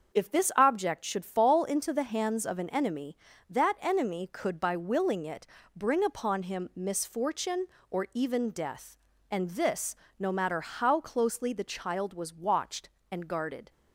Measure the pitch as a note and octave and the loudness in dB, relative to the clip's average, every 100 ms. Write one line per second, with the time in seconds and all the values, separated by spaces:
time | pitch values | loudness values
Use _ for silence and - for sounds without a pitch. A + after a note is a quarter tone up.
0 | _ G#3 F#3+ D#4+ F#4+ - C4+ A3 F#3 D#3 | _ 0 2 2 4 6 6 6 -2 -2
1 | - G3+ - - A#3 D#4+ - D4 E4 C#4+ | -4 -6 0 4 6 6 4 0 0 -2
2 | B3 A3 A3 A3 G3+ F#3 F3 C#4 C4 D3+ | 0 0 0 0 -2 -4 -2 0 0 -2
3 | C#3+ - - - _ F#3 F4 G4+ E4 F#4+ | -8 -14 -20 -20 _ 2 2 2 0 2
4 | A#3+ E3+ F#3 - G3 E3 F3+ F3 F3 C4+ | 2 -2 -6 -4 -4 0 0 0 0 2
5 | F#4 G3 D#3 D3+ - - - E3+ G#3 D#4+ | 2 0 -4 -10 -14 -20 -20 -4 0 2
6 | G4 - G#3+ G3 F#3 F#3+ F3+ - F#3 F#3+ | 0 0 -2 0 -2 -4 -6 -6 -4 -2
7 | - A#3 C4+ D#4 F#4+ F4+ F#4 - _ F#3 | -4 -2 -2 -2 -4 -2 -4 -10 _ -4
8 | G3 A#3 B3+ B3 A#3 F3 D3 A#2+ - - | -4 -2 0 0 -2 -2 -6 -6 -16 -20
9 | _ _ _ G3 F3+ F#3 E4 - - - | _ _ _ -2 -2 0 0 0 -8 -10
10 | - _ F#3+ F#3+ F#3 E3+ - - A#3+ D#4 | -20 _ -4 0 0 -2 -6 0 2 2
11 | - B3 A#3 - B3 G#3 G3 - F3+ F3+ | 0 0 0 0 -4 -4 -6 -6 -4 -4
12 | G3+ F3 D#3+ E3 F3+ F3+ - - - _ | -4 -6 -10 -4 2 2 0 -12 -14 _
13 | _ F3+ E3 E3+ D#3 C3 - _ _ | _ -10 -4 -4 -4 -8 -16 _ _